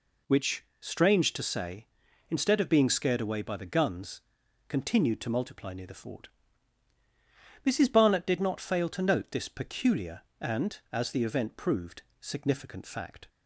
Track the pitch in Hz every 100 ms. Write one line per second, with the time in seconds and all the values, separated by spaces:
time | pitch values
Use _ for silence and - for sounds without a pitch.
0 | _ _ _ 139 - - _ _ - -
1 | 175 202 151 - - - 87 98 _ _
2 | _ _ _ 160 - 208 175 156 131 -
3 | 135 120 107 107 101 101 92 160 139 90
4 | 92 - _ _ _ _ _ 139 139 233
5 | 143 107 123 123 123 - 101 95 92 -
6 | 113 101 - _ _ _ _ _ _ _
7 | _ _ _ _ - - 269 254 269 226
8 | 220 185 - 175 190 - - 180 170 -
9 | 185 147 - 123 - - - - 254 151
10 | 85 87 _ _ 131 113 196 - _ 117
11 | 120 127 113 131 110 - 185 113 85 -
12 | _ _ - 143 143 135 - 98 - 110
13 | 85 - - _